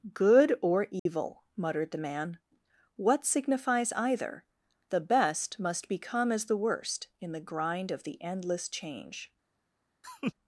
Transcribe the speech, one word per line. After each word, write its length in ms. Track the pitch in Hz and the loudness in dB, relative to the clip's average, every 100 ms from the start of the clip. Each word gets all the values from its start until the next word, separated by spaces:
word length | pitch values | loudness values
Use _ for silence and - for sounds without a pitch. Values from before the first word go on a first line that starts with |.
| 208 | -14
"Good 420 | - 196 247 294 - | 2 8 8 8 4
or 260 | 175 180 208 | 2 2 0
evil," 540 | 185 170 160 - - _ | -4 -2 -2 -6 -10 _
muttered 360 | - 165 151 156 | -6 -2 -2 -4
the 80 | 156 | -4
Man, 400 | 151 147 160 170 _ _ _ _ _ | -6 -4 -6 -10 _ _ _ _ _
"what 280 | - 202 285 | 0 2 4
signifies 720 | - 294 269 262 262 240 240 | 2 0 2 0 2 0 0
either? 520 | - 240 254 - - _ _ _ _ _ | -2 -2 -2 -2 -8 _ _ _ _ _
The 100 | 180 | -2
best 600 | 156 254 165 160 - - | 2 4 4 0 -6 -4
must 280 | 175 175 - | -4 -4 -4
become 440 | 196 - 240 240 | -6 -2 -2 0
as 140 | 220 | 0
the 120 | 220 214 | 0 0
worst 520 | 220 185 - - - _ | 2 -2 -4 -8 -10 _
in 140 | 175 | -10
the 80 | 160 | -8
grind 500 | 156 160 160 180 190 | -6 -4 -2 -2 -4
of 100 | 143 | -6
the 180 | 156 139 | -6 -8
endless 480 | 170 190 180 175 - | -8 -6 -2 -2 -2
change." 640 | - 208 110 - - - _ _ _ _ _ _ _ - - 269 _ | -8 -8 -12 -12 -14 -16 _ _ _ _ _ _ _ -20 -8 -8 _